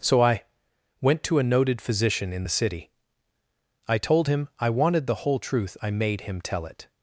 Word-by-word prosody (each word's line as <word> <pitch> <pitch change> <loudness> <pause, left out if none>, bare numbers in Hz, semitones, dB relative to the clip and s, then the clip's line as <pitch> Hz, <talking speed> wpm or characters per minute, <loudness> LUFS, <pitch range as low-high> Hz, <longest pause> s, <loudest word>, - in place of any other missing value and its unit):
So 130 -2 +5
I 120 -3 +4 0.6
went 145 +4 +2
to 160 - +2
a - - +2
noted 125 0 +2
physician 110 -5 0
in 90 0 -5
the 90 - -6
city. 85 -1 -1 1.0
I 115 -1 +2
told 155 +6 +2
him 145 0 -1
I 120 0 +2
wanted 150 +5 +2
the - - 0
whole 140 -2 -1
truth 110 -8 -3
I 105 - -3
made 105 -1 -1
him 95 -3 -8
tell 85 -2 -5
it. - - -16
120 Hz, 195 wpm, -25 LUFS, 105-140 Hz, 1.0 s, So